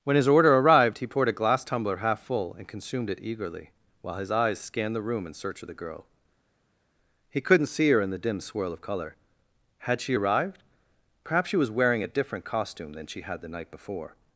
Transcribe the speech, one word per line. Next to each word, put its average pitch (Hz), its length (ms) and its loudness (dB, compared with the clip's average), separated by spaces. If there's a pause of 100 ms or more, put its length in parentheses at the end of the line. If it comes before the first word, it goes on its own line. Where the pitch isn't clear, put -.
When 139 120 2
his 135 120 6
order 147 280 8
arrived, 131 420 6
he 120 100 -8
poured 127 220 0
a 110 40 -2
glass 113 300 0
tumbler 104 340 -4
half 107 220 -2
full 98 380 -6
and 92 100 -14
consumed 113 420 -8
it 98 120 -6
eagerly 90 480 -8 (320)
while 90 140 -8
his 95 160 -6
eyes 110 260 0
scanned 110 380 -6
the 113 60 -4
room 104 260 -6
in 80 60 -14
search - 280 -10
of 82 60 -14
the 85 80 -14
girl. 82 320 -12 (1200)
He 143 120 -4
couldn't 160 260 4
see 156 220 2
her 117 120 6
in 95 100 -2
the 92 80 -6
dim 104 200 -2
swirl 92 320 -6
of 82 80 -8
color. 87 380 -8 (640)
Had 123 200 -2
she 131 160 -2
arrived? 117 480 0 (600)
Perhaps 175 260 -2
she 208 60 -2
was 131 160 2
wearing 120 320 2
a 87 40 -4
different - 380 -4
costume 87 480 -4
than 76 140 -12
she 95 140 -10
had 87 200 -10
the 82 60 -12
night 82 240 -10
before. 85 440 -10 (200)